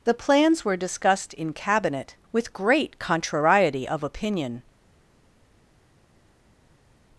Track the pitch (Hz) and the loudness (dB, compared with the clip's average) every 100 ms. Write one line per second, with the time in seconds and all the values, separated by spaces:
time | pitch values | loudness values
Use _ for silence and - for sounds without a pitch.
0 | - 233 - 285 320 320 208 185 180 - | -2 -2 2 4 6 2 0 -2 -4 0
1 | 196 190 - - 160 147 - 214 185 139 | 2 2 -2 -8 -8 -6 -2 0 0 -4
2 | - - _ 226 233 - 202 302 - - | -10 -20 _ -4 -4 -4 0 2 0 -8
3 | - 165 - 156 156 202 175 135 127 151 | -2 -2 -2 0 4 4 4 0 -6 -6
4 | 147 - 214 196 131 120 - _ _ _ | -6 -6 -6 -4 -6 -10 -16 _ _ _
5 | _ _ _ _ _ _ _ _ _ _ | _ _ _ _ _ _ _ _ _ _
6 | _ _ _ _ _ _ _ _ _ _ | _ _ _ _ _ _ _ _ _ _
7 | _ | _